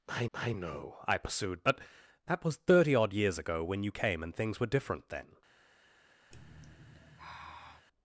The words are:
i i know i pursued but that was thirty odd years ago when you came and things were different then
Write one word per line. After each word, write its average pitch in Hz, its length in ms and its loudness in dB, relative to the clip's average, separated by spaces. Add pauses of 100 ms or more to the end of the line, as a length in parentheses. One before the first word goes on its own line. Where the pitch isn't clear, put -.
i 120 260 -2
i 120 160 -4
know 85 540 -8
i 98 140 2
pursued 92 440 -6
but - 180 2 (440)
that 175 180 -2
was 160 140 -2
thirty 160 400 6
odd 110 160 4
years 98 260 2
ago 82 240 -2
when 98 220 -2
you 101 80 -2
came 85 320 -2
and 85 100 -8
things 110 240 -4
were 120 80 0
different 110 420 -2
then - 280 -12 (2750)